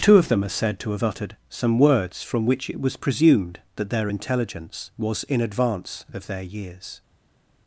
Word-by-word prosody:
Two 210 0 +10
of 170 -4 +3
them 110 -5 +3
are 100 - -5
said 105 0 -1
to 110 - -4
have 105 +2 -4
uttered 110 -4 -3
some 115 -1 0
words 125 -10 +4
from 115 -2 -2
which 130 +1 0
it - - -9
was 130 - -1
presumed 125 - +4 0.2
that 105 -1 -5
their 110 -3 0
intelligence 105 -4 -4
was 110 -1 -2
in 130 -4 0
advance 115 -3 -2
of - - -10
their 95 -1 -6
years. 95 -1 -10
110 Hz, 190 wpm, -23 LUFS, 100-125 Hz, 0.2 s, Two